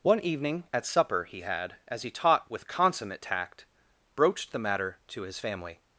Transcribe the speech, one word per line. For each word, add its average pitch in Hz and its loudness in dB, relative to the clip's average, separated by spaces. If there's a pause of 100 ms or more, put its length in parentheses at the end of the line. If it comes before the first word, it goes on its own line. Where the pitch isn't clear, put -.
One 208 6
evening 160 -2
at 123 -2
supper 98 2
he 92 -12
had, 90 -4 (100)
as 117 -8
he 120 -6
taught - 4
with 107 -8
consummate 120 0
tact, - -6 (500)
broached 170 2
the 131 -6
matter 98 -4
to - -10
his 95 -10
family. 90 -8 (200)